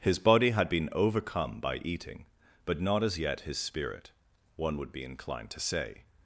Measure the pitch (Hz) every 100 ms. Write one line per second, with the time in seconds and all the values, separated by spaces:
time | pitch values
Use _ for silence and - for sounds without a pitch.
0 | - 87 110 113 123 107 87 85 78 -
1 | 104 107 - 87 71 55 67 65 80 85
2 | - - - _ - _ - 78 92 104
3 | 110 90 76 69 80 69 - 78 65 -
4 | - _ _ _ _ - 80 73 67 71
5 | 64 65 - 62 57 - - 85 58 -
6 | - _